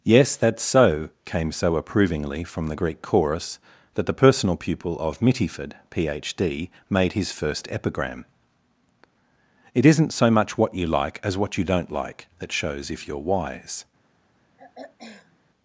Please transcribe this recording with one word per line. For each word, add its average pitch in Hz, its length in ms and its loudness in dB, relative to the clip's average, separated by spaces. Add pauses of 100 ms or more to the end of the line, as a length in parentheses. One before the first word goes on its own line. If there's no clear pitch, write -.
"Yes, 120 320 6
that's - 280 0
so," 80 460 4 (160)
came 80 260 -2
so 85 240 0
approvingly 78 680 -2
from 82 240 -8
the 78 80 -6
Greek 80 300 -4
chorus 82 560 0 (360)
that 98 120 -4
the 92 60 -2
personal 104 420 4
pupil 85 460 -6
of 78 180 -6
Mittyford, 87 540 0 (180)
P 85 160 -2
h 73 300 -8
D, 80 340 -4 (180)
made 92 240 0
his 95 200 -4
first - 360 -6
epigram: 67 560 -6 (1500)
"It 123 100 4
isn't 156 280 6
so 117 180 4
much 107 260 2
what 110 160 2
you 87 140 -2
like 76 380 -2
as 95 120 -2
what 98 200 -2
you 92 80 0
don't 87 260 -2
like 69 380 -8 (100)
that - 140 -12
shows 71 380 -6
if 78 180 -10
you're 73 100 -8
wise." 78 680 -6 (1800)